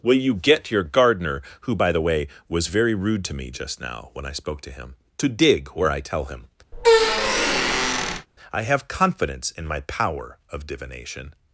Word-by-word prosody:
"Will 125 +3 +5
you 130 0 +1
get 140 - +3
your 105 -3 +2
gardener 90 - +2 0.2
who - - -3
by - - +2
the - - 0
way 80 -3 0 0.2
was 85 0 -1
very 110 +5 +1
rude 105 0 -2
to 80 - -5
me 65 -3 -10
just 65 - -8
now 65 +1 -11
when 70 - -12
I 70 - -8
spoke 75 +1 -8
to - - -14
him 65 -1 -16 0.2
to 145 - +1
dig 140 +6 +4
where - - 0
I - - -3
tell - - -6
him. - - -15 2.1
I 105 - -2
have 135 +5 0
confidence 75 - -1
in 85 -2 -12
my 75 -2 -5
power 70 - -5
of 75 +1 -11
divination." 65 +2 -12
85 Hz, 180 wpm, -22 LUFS, 70-115 Hz, 2.1 s, Will